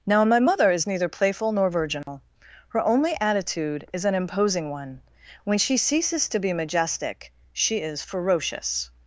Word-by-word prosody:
Now, 210 +1 +4
my 235 +2 +5
mother 255 - +5
is 175 -1 0
neither 185 -3 -1
playful 195 +5 0
nor 195 -3 +2
virginal. 145 -5 -4 0.5
Her 225 - -1
only 280 +10 +2
attitude 170 -8 -2
is 180 - -4
an 200 -2 +1
imposing 185 -3 -1
one; 140 -2 -11 0.4
when 205 0 0
she 260 +6 +3
ceases 315 +4 +2
to 215 - -1
be 195 -2 -1
majestic, 165 - -3 0.2
she 215 - +1
is 155 -2 -5
ferocious. 175 - -2
190 Hz, 160 wpm, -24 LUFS, 160-215 Hz, 0.5 s, my